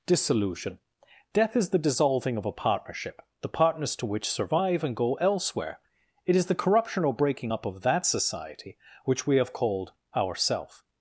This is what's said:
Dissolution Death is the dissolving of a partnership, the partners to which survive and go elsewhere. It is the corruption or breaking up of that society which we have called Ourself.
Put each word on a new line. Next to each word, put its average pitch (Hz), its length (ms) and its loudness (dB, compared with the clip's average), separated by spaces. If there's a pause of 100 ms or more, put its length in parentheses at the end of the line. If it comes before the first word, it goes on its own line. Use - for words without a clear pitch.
Dissolution 101 720 0 (540)
Death 220 220 2
is 208 140 2
the 185 100 2
dissolving 135 580 2
of 101 80 -4
a 104 60 -2
partnership, - 720 -4 (200)
the - 60 -6
partners 156 500 0
to - 80 -4
which 107 240 -4
survive 175 540 0
and 127 120 -2
go 123 200 0
elsewhere. 175 640 -2 (460)
It 180 100 4
is 180 120 2
the 180 80 0
corruption 196 500 2
or 139 80 2
breaking 127 400 0
up 113 140 -4
of 95 180 -6
that 147 240 2
society - 720 -4 (280)
which - 220 0
we 143 100 4
have 127 160 2
called 98 400 -2 (220)
Ourself. 95 680 -2 (180)